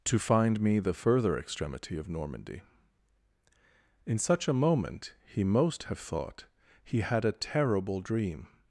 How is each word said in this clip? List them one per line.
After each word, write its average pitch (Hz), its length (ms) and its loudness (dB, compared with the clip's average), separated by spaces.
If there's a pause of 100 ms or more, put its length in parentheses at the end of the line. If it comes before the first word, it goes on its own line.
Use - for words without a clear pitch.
To 113 140 2
find 113 400 2
me 107 200 4
the 92 140 0
further 117 440 2
extremity - 600 -8
of 76 120 -8
Normandy, 65 520 -8 (1400)
in 110 120 0
such 175 300 0
a 151 60 2
moment, 135 640 0 (100)
he - 180 -2
most 120 400 2
have - 160 -8
thought - 460 -8 (380)
he 117 180 -2
had 110 220 0
a 113 80 2
terrible 101 720 0
dream. 95 460 -2 (220)